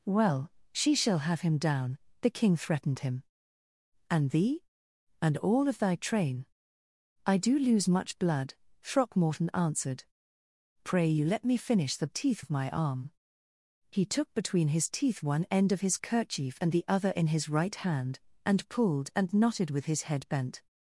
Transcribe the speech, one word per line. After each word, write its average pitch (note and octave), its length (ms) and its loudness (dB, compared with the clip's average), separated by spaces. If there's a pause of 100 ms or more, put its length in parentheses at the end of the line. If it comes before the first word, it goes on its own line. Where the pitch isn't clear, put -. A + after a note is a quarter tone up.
'Well, F#3+ 480 0 (220)
she D4+ 220 2
shall E3+ 340 0
have E3+ 120 0
him D#3+ 160 2
down,' C#3 400 0 (240)
the B3 100 2
King F#3 260 2
threatened C#3+ 420 -2
him. C3 240 -4 (840)
'And D3 220 2
thee! A#3 320 0 (600)
and D3+ 140 2
all C4 300 2
of C4+ 100 -2
thy F#3 180 0
train!' C#3+ 520 -4 (800)
'I G3 100 4
do A#3 220 2
lose A#3 280 2
much F#3 300 0
blood,' C#3+ 380 -2 (260)
Throckmorton E3 720 0
answered. D3+ 520 -2 (760)
'Pray E3+ 240 2
you D3+ 180 2
let G3 200 -2
me B3 120 2
finish F#3 380 0
the D3 160 -4
teeth - 320 -2
of - 100 -18
my C3+ 220 -2
arm.' C#3+ 400 -4 (800)
He F#3 140 0
took - 280 -4
between E3+ 360 0
his D#3+ 200 0
teeth - 320 -2
one D3 300 0
end G3 200 2
of F3+ 100 0
his F#3+ 160 -2
kerchief - 640 -4
and E3+ 100 0
the E3+ 160 0
other F#3+ 220 0
in E3+ 180 0
his D#3 220 0
right D#3 260 -2
hand, C3 460 -4 (240)
and G3+ 240 0
pulled D3+ 440 0
and G3 200 -2
knotted G#3 380 2
with C#3 160 -4
his D#3 160 -2
head C#3+ 260 -4
bent. C3 340 -4 (180)